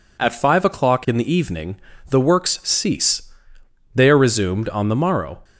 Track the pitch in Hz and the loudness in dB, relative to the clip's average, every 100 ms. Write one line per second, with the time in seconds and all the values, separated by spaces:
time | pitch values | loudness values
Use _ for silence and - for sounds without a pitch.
0 | _ - 123 - 143 170 190 - 131 127 | _ -4 -4 0 0 2 0 0 0 0
1 | - 117 120 175 117 82 85 101 - - | 0 -2 0 -2 -2 -8 -8 -12 -16 -20
2 | - 135 135 180 - - - - 202 - | -2 0 2 0 0 -8 -6 -4 -2 -2
3 | - - - - - - - _ _ 120 | -2 -4 -8 -20 -20 -20 -20 _ _ 4
4 | 135 147 127 110 95 95 113 104 104 113 | 6 6 4 2 -2 -2 -4 -4 -2 0
5 | 175 151 73 - - | 0 -2 -6 -14 -20